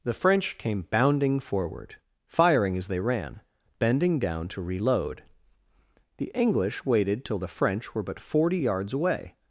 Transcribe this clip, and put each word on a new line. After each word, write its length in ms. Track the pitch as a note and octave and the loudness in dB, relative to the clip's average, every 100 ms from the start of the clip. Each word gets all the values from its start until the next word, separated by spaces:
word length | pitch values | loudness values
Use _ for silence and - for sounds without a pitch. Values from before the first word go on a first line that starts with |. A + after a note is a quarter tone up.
The 100 | B2 | -4
French 440 | A2 F#3 G3 - - | 0 2 2 0 -6
came 260 | A2+ G2+ | -4 -4
bounding 560 | F2 G#2+ C3+ C#3+ C#3 C3+ | -2 2 2 4 2 0
forward, 580 | - G2 E2+ B1 G#1+ - _ _ | -2 -2 -2 -8 -14 -20 _ _
firing 500 | _ - E3+ C#3 G2 | _ 2 4 4 2
as 120 | F#2 F#2 | -2 -2
they 120 | F2+ | -2
ran, 420 | G#2+ A#2+ C#2+ A1+ _ _ _ _ | -2 -2 -6 -12 _ _ _ _
bending 400 | A#2 C3+ F3+ D#3+ | 2 4 2 2
down 300 | F#2+ D#2+ E2+ | 0 -2 -4
to 120 | - | -6
reload. 640 | F2 F#2 A#2 A2+ D2 - - _ _ _ _ _ _ _ _ _ | -4 -2 2 0 -2 -8 -16 _ _ _ _ _ _ _ _ _
The 140 | C3+ | -6
English 520 | - A#3+ C3 F#2+ - | 0 2 2 0 -2
waited 380 | - A2+ F#2+ A2 | 0 2 2 -2
till 160 | - G#2 | -2 -4
the 80 | F2 | -4
French 460 | - B2 G2 - | -2 0 0 -4
were 100 | A2 | -6
but 160 | G2 - | -6 -10
forty 380 | - D#3 E3+ F#3 | -2 0 0 0
yards 360 | B2+ F#2+ G2+ | 0 -2 -2
away. 420 | C3 F3+ B2+ - _ _ | -2 -2 -4 -8 _ _